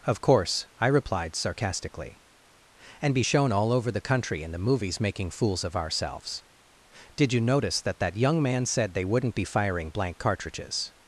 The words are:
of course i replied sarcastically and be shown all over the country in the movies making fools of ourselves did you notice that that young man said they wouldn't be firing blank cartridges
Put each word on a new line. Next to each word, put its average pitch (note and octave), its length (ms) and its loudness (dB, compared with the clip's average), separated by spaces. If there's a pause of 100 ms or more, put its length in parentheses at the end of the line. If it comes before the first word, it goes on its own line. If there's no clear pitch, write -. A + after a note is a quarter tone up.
of B2+ 140 0
course - 480 2 (120)
i A2+ 80 2
replied F#2+ 480 0
sarcastically - 880 -6 (760)
and C#3+ 120 2
be B2+ 100 4
shown C#3 300 2
all G#2+ 220 2
over A#2+ 180 0
the G2+ 100 -2
country A2 420 -2
in E2 100 -8
the E2+ 60 -6
movies G#2+ 420 0
making G2 300 -2
fools G2 340 0
of F2+ 100 -6
ourselves - 680 -4 (760)
did C3 160 4
you B2 80 4
notice A#2+ 400 2
that - 180 -4
that F2+ 180 0
young C#3+ 240 2
man B2+ 240 2
said G#2 300 0
they F#2+ 100 0
wouldn't A2+ 300 0
be G2 100 0
firing F2+ 460 0
blank F2+ 280 -4
cartridges - 760 -4 (160)